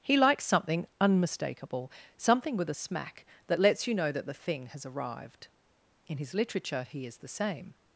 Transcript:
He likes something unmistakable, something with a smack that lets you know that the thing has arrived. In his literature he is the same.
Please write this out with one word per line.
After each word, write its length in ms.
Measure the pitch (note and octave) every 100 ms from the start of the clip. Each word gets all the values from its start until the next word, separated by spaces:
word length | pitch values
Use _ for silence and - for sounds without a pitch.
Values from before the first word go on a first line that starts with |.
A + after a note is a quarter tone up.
He 160 | - C#4
likes 260 | C4+ C#4+
something 440 | - F3+ - E3 - _
unmistakable, 920 | G3+ F#3+ F3 - C#3 B2+ - B2+ C3 - - _
something 400 | - B3+ D#4 A3
with 140 | D#3+
a 40 |
smack 520 | D3 - E3+ C#3+ - - - -
that 120 | E3+
lets 300 | G3+ - -
you 80 |
know 160 | G#3+ D#3
that 160 | C#3 -
the 80 |
thing 320 | C#3 - D3 B2
has 180 | D3
arrived. 640 | C3 C3+ C3 A2+ - _ - _ _ _ _ _ -
In 120 | C#3+
his 160 | C#3
literature 500 | F#3+ A3+ E3+ - C3 B2
he 180 | C#3+ B2
is 100 | -
the 80 | -
same. 480 | - G#3 C#3+ - - _